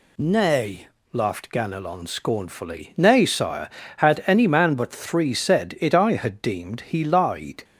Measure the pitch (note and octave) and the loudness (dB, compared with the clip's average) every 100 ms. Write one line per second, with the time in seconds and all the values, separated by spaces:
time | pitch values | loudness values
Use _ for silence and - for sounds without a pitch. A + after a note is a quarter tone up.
0 | _ - D#3 G#3+ F#3 C#3+ G#2+ F2+ - _ | _ -4 0 2 4 2 0 -8 -18 _
1 | _ A#2+ G#2 - - B2 G#2+ F#2+ F#2 F2+ | _ -2 -2 -2 -6 -4 -4 -6 -8 -10
2 | E2+ - - A2 F2+ - F2 E2 D#2 - | -10 -6 -4 -4 -6 -10 -12 -12 -10 2
3 | F#3 C4 F#3 - F#2+ D2+ - - - - | 6 6 4 0 -4 -4 -10 -14 -20 2
4 | D3+ D3+ - G3+ A3 D3 F3 C3+ A#2+ - | 2 4 2 4 4 4 2 0 -4 -6
5 | - E3+ D3+ A2 - F#3 E2+ - D#3+ E3+ | -4 0 0 -2 2 0 0 -4 2 4
6 | G#3+ D3 A#2 G2+ B2 F#2 F2 A#2 - E3 | 4 0 -4 -4 -6 -6 -8 -12 -6 -4
7 | D3+ F3 D#3+ F2 D2 - - | 2 2 2 -4 -10 -16 -20